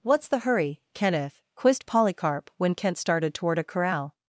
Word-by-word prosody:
"What's 290 +5 +3
the 275 - +1
hurry, 195 - 0
Kenneth?" 160 -8 -1
quizzed 255 0 +3
Polycarp, 180 -10 +1
when 180 0 +1
Kent 185 0 -2
started 165 -2 0
toward 170 -1 -1
a 165 - 0
corral. 165 -5 -2
180 Hz, 165 wpm, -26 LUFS, 155-225 Hz, -, What's